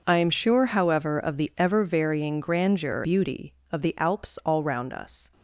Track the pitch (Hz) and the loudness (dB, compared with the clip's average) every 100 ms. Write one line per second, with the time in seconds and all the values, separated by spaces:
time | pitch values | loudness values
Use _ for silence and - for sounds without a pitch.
0 | - 175 170 - 226 247 254 208 175 156 | 4 4 4 2 2 4 2 2 2 2
1 | 151 151 - 143 151 - 180 208 190 165 | 0 -2 -2 -4 -4 0 2 2 2 0
2 | 156 151 151 151 147 170 190 196 151 107 | 2 0 -2 -4 -2 0 2 2 0 -4
3 | 160 185 170 - 147 _ _ 160 160 - | 0 0 0 -4 -12 _ _ -4 -2 0
4 | 160 202 - - - 156 147 123 127 - | -2 -2 -6 -4 0 0 0 -4 -6 -10
5 | - - - _ | -14 -18 -20 _